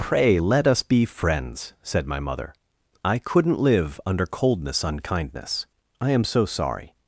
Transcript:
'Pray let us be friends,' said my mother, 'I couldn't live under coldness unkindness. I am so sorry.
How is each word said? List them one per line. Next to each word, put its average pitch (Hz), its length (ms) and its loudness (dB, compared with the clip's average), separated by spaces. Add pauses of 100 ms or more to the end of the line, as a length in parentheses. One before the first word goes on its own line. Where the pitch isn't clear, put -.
'Pray 120 380 4
let 104 280 2
us 131 160 4
be 120 240 4
friends,' 69 680 -4 (100)
said 71 240 -2
my 71 140 -4
mother, 131 340 -8 (480)
'I 107 160 0
couldn't 170 400 2
live 98 480 2
under 92 180 0
coldness 90 600 -2
unkindness. 76 840 -6 (340)
I 131 100 0
am 123 120 4
so 113 220 2
sorry. 64 500 -6 (120)